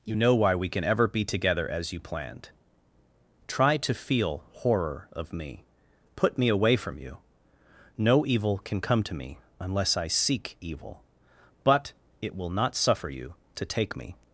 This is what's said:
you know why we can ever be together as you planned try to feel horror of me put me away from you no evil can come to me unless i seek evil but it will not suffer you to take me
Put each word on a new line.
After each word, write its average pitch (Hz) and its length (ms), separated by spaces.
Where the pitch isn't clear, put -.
you 110 120
know 117 200
why 101 220
we 90 120
can 87 160
ever 110 240
be 107 160
together 90 440
as 85 240
you 87 80
planned 67 500
try 143 300
to 135 160
feel 101 580
horror 87 600
of 82 200
me 76 320
put - 220
me 123 100
away 110 280
from 76 220
you 67 200
no 123 260
evil 107 340
can 101 220
come 113 240
to - 100
me 69 240
unless 95 360
i 85 120
seek - 520
evil - 420
but 139 280
it 101 140
will 90 140
not 104 260
suffer - 320
you 65 260
to - 80
take - 320
me - 200